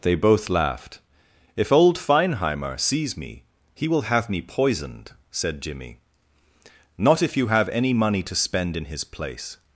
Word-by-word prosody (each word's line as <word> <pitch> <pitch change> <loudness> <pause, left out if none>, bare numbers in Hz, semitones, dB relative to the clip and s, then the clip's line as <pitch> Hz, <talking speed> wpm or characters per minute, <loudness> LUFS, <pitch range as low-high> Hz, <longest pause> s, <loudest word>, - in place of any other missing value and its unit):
They 90 0 +2
both 105 +3 +3
laughed. 90 -2 -2 0.6
"If - - -2
old 175 +1 +7
Feinheimer 110 - 0
sees 145 -2 0
me - - -13 0.3
he 155 - -4
will 160 -3 +1
have 115 0 0
me 95 -4 -3
poisoned," 105 - -3 0.2
said 70 - -4
Jimmy. 65 -5 -11 1.0
"Not 160 +2 +4
if 170 - 0
you 130 -2 +1
have 110 -1 +2
any 125 +2 0
money 110 -4 +1
to - - -9
spend 90 -2 0
in 80 - -6
his 75 -1 -6
place." - - -10
110 Hz, 160 wpm, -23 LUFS, 80-135 Hz, 1.0 s, old